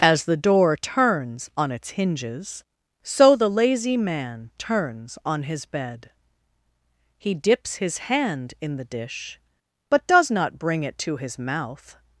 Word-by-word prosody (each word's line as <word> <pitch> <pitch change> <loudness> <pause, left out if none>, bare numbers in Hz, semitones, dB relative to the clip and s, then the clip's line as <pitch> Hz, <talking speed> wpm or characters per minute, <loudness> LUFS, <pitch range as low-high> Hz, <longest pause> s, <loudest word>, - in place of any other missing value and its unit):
As 160 -3 +7
the 170 - +2
door 180 0 +5
turns 150 - 0
on 150 -2 -1
its 120 - -9
hinges, 165 - -5 0.4
So 275 0 +8
the 225 -5 +2
lazy 245 +3 +1
man 130 - -4
turns 130 - -4
on 155 -1 -3
his 150 -2 -7
bed. 120 -5 -9 1.1
He 200 -1 -3
dips 225 - +1
his 180 -5 -3
hand 220 - -2
in 150 -3 -6
the 130 - -9
dish, 120 0 -10 0.5
But 290 - +3
does 355 -6 +7
not 200 -5 -1
bring 160 -1 -2
it 140 - -7
to 160 -4 -4
his 130 -2 -9
mouth! 135 +2 -7
160 Hz, 150 wpm, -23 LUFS, 130-215 Hz, 1.1 s, So